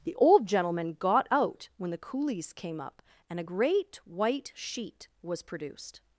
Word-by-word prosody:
The 335 +3 -6
old 420 - +8
gentleman 170 -4 0
got 220 +8 +4
out 270 +1 +1
when 180 -2 -5
the 170 - -5
coolies 260 - -5
came 165 -3 -9
up, - - -13 0.3
and 170 0 -7
a - - -4
great 285 - 0
white 220 +10 -2
sheet 230 -8 -8
was 170 -1 -6
produced. 150 -5 -11
190 Hz, 165 wpm, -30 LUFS, 170-270 Hz, 0.3 s, old